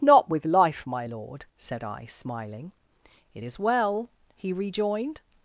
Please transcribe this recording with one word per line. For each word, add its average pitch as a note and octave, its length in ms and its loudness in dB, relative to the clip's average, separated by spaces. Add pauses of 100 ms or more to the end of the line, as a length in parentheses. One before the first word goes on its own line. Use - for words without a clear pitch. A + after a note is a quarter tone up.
"Not C#4 280 8
with D#3+ 160 0
life, E3+ 400 4
my B2 180 -6
lord," A#2 420 -12 (120)
said - 260 -8
I, G#2+ 220 -10
smiling. A#2 680 -10 (640)
"It G#2+ 100 -12
is A#2+ 180 -10
well," A3 520 0 (260)
he F#3+ 160 -6
rejoined. G#3 720 -4 (220)